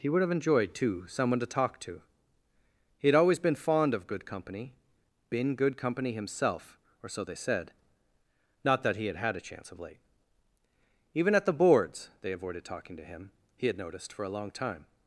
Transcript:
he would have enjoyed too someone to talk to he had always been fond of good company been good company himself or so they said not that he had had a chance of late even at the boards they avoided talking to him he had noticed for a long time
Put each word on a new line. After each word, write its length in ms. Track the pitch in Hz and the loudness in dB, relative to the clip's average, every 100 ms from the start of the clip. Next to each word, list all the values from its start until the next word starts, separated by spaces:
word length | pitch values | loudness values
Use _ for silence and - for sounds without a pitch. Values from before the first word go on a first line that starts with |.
he 80 | 143 | 2
would 140 | 175 | 2
have 80 | 180 | 2
enjoyed 420 | 175 156 139 98 | 2 4 4 4
too 320 | - 123 90 92 | 0 0 0 -6
someone 320 | - 123 123 | -2 2 2
to 40 | |
talk 340 | 120 139 123 - | 0 0 0 -2
to 200 | - 80 _ _ _ _ _ _ _ _ _ _ | -14 -14 _ _ _ _ _ _ _ _ _ _
he 100 | 143 | 4
had 80 | 147 | 6
always 220 | 175 170 | 6 4
been 280 | 175 147 - | 0 0 2
fond 280 | 156 151 | 4 4
of 140 | 110 87 | 0 -4
good 160 | 98 | -8
company 480 | - 98 - 95 131 _ _ _ _ _ _ | -8 -12 -10 -10 -12 _ _ _ _ _ _
been 280 | 117 135 127 | -2 -2 2
good 200 | 139 131 | 0 0
company 380 | 123 123 127 | -4 -2 -4
himself 640 | 110 104 - 123 85 - - _ _ | -4 -8 -2 -2 -2 -12 -20 _ _
or 80 | - | -12
so 120 | - | -8
they 140 | 92 85 | -8 -6
said 360 | - 104 82 _ _ _ _ _ _ _ _ _ | -4 -4 -4 _ _ _ _ _ _ _ _ _
not 180 | 139 131 | 0 2
that 140 | 120 98 | 0 -2
he 120 | 107 | -4
had 100 | 85 | -2
had 180 | 113 92 | -4 -4
a 60 | |
chance 300 | - - - | -10 -18 -18
of 80 | 87 | -16
late 200 | 82 80 _ _ _ _ _ _ _ _ _ _ _ | -16 -16 _ _ _ _ _ _ _ _ _ _ _
even 200 | 151 175 | -2 2
at 120 | 208 - | 2 2
the 140 | 147 | 4
boards 500 | 180 131 82 - - _ | 8 8 4 -8 -18 _
they 80 | 95 | -6
avoided 340 | 92 92 87 | -6 -6 -8
talking 320 | - 87 - 82 | -10 -12 -12 -16
to 80 | |
him 280 | 78 85 98 _ _ _ | -14 -16 -16 _ _ _
he 100 | 123 | -2
had 100 | 95 | -2
noticed 360 | 87 92 - | -8 -10 -14
for 120 | - | -8
a 120 | 98 104 | -6 -6
long 160 | 104 | -8
time 340 | - 127 82 78 _ | -6 -6 -6 -14 _